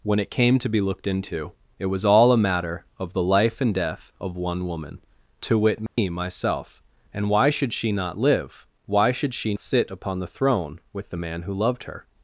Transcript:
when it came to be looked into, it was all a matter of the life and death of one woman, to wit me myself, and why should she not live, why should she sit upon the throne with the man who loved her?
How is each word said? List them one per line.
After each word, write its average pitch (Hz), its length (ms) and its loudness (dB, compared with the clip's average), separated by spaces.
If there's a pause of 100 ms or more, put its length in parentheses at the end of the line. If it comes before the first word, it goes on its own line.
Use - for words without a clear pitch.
when 104 160 2
it 101 120 -4
came 123 260 2
to 123 120 -2
be 107 120 0
looked 98 260 -4
into, 95 440 -4 (280)
it 95 60 -4
was 95 200 -2
all 110 260 8
a 123 60 4
matter 87 480 0 (140)
of 92 140 -6
the 92 100 0
life 98 380 2
and 120 120 0
death 82 460 -4
of 92 160 -6
one 90 300 -4
woman, 82 340 -8 (420)
to - 160 2
wit 107 220 2
me 107 300 -2
myself, 87 720 -4 (320)
and 104 160 -2
why 107 200 4
should 135 240 -2
she - 180 -2
not 92 260 -4
live, 104 480 0 (200)
why 104 260 4
should 127 220 -4
she 107 260 -4
sit - 320 0
upon 95 300 -6
the 90 60 -4
throne 90 520 -2 (140)
with - 180 -8
the 90 60 -6
man 85 280 -6
who 98 120 -6
loved 113 300 -2
her? - 220 -14 (180)